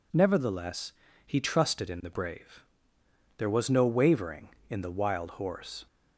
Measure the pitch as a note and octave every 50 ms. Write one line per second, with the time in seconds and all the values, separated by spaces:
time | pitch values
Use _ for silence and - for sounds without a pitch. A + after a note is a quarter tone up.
0 | _ _ - D#3 F#3+ G3 G3+ F3 B2+ A2+ F#2+ F2 E2+ F2+ F2+ - - - _ _
1 | _ _ _ _ _ - - C#3 - - - E3 D#3 - - - G#2 F2 F2 F2
2 | F2 E2+ - - F2+ E2+ D#2+ - - - - - _ _ _ _ _ _ _ _
3 | _ _ _ _ _ _ _ - A2 G#2 G#2 A#2+ A2+ - C3 B2+ B2 A#2+ A#2 B2
4 | C3 E3 E3 A2+ F#2 E2 D2+ D2+ - - - _ _ _ A#2 G2+ F2+ F2+ F2+ F#2+
5 | G2+ G2+ G2 F2 E2+ E2 - - G2+ F#2 E2+ - - - - - - _ _ _
6 | _ _ _